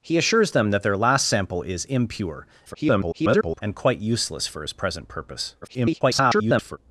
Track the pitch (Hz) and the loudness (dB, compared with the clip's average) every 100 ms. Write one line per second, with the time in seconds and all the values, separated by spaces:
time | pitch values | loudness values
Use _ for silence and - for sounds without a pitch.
0 | - 165 156 226 196 139 107 101 107 98 | 0 0 2 2 4 2 2 2 0 2
1 | 117 135 - 110 92 90 82 90 - 131 | 2 2 2 0 -2 -4 -4 -8 -4 -2
2 | 117 - 92 69 - _ - - 156 196 | -2 -4 -6 -8 -18 _ -20 -4 2 2
3 | 180 - 160 202 175 - 104 - 135 113 | 0 -2 2 2 2 -4 -6 0 0 0
4 | 107 113 - 71 - 78 76 - 92 80 | -2 -2 -2 -6 -8 -8 -12 -6 -6 -6
5 | - - 73 65 - _ - 127 117 160 | -10 -12 -12 -10 -12 _ -12 -2 0 2
6 | 135 123 - 208 214 113 - 76 _ | 2 4 4 4 4 2 0 -16 _